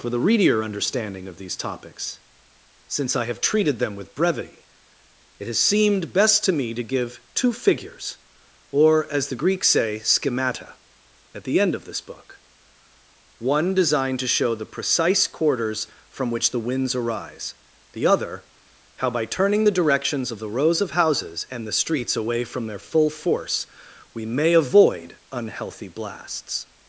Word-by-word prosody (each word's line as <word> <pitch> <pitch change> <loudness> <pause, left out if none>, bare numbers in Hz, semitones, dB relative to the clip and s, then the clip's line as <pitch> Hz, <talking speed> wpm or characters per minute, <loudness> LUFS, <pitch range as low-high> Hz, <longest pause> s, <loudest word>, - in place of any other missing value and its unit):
For 120 - -4
the 120 0 -2
readier 190 - +4
understanding 105 -2 -4
of 90 -3 -13
these 95 -1 -6
topics, - - -8 0.7
since 140 -3 -1
I 120 -3 0
have 120 0 -5
treated 195 - +2
them 105 -1 -2
with 100 -4 -13
brevity, - - -2 0.7
it - - -10
has 115 -1 -1
seemed 205 -4 +3
best 210 +2 +5
to 190 - +4
me 135 -9 -2
to 120 - -4
give 125 0 -4
two 250 -2 +2
figures, 400 - -2 0.5
or, 155 +2 +5
as 145 -1 0
the 135 - -5
Greeks 185 +8 +2
say: 110 -1 +2
schemata], 130 +2 0 0.6
at - - -11
the - - +1
end - - +2
of - - -11
this - - -5
book: - - -18 1.0
one 150 +10 0
designed 145 -7 +2
to 130 - -3
show 120 -1 +2
the 110 0 -8
precise 175 - +2
quarters 115 -8 -1 0.2
from 130 -3 -4
which 115 - +2
the 125 - -3
winds 130 +2 -2
arise; 115 -4 -5 0.4
the - - 0
other, - - 0 0.5
how 130 -1 -1
by 120 -2 -2
turning 200 - +1
the 210 - +7
directions 140 - +1
of 110 - -9
the 110 -1 -7
rows 155 +9 +2
of 200 - -1
houses 155 - 0
and 115 -3 -7
the - - -6
streets 150 -7 +1
away 120 +2 -2
from 120 -1 -6
their 105 -3 -8
full 155 +4 +2
force, 155 0 -2 0.5
we 115 -1 -7
may 150 +9 +1
avoid 145 - +5 0.2
unhealthy 115 -3 -8
blasts. - - -7
130 Hz, 165 wpm, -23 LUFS, 115-165 Hz, 1.0 s, the